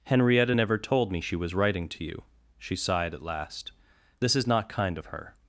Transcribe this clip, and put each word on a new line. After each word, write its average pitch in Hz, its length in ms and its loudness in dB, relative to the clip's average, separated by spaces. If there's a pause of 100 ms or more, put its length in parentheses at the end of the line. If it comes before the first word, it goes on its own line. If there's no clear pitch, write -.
"Henrietta 123 500 4
never 110 260 2
told 120 340 0
me 87 80 -2
she 87 160 -4
was 85 180 -4
writing 92 340 2
to - 160 -10
you," - 200 -10 (340)
she - 180 -6
sighed 85 380 -2
at 67 80 -12
last. 78 500 -8 (480)
"This 120 160 2
is 123 100 0
not 113 220 2
kind 92 300 -2
of - 100 -12
her." 78 280 -12 (140)